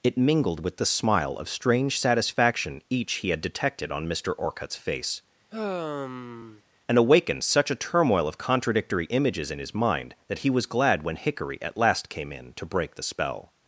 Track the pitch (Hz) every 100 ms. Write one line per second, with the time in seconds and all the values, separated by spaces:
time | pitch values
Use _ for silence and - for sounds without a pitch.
0 | 127 127 127 160 101 80 85 - 101 -
1 | 113 101 71 - - - 127 120 139 -
2 | 127 117 - - 120 - - 69 _ 127
3 | 113 - 90 80 87 - 139 - 76 73
4 | 82 82 95 - 80 - 78 - - 73
5 | - - _ _ _ 220 208 185 160 143
6 | 135 127 123 117 113 107 _ _ - 120
7 | 117 170 - 69 - 143 143 135 - 170
8 | 151 92 78 - - 127 120 107 - 92
9 | 82 123 139 87 71 71 69 104 117 76
10 | 64 - _ 98 135 127 - 120 135 90
11 | 78 80 - - 71 69 82 107 113 98
12 | - - 71 67 64 - 82 92 78 -
13 | - - 71 53 - _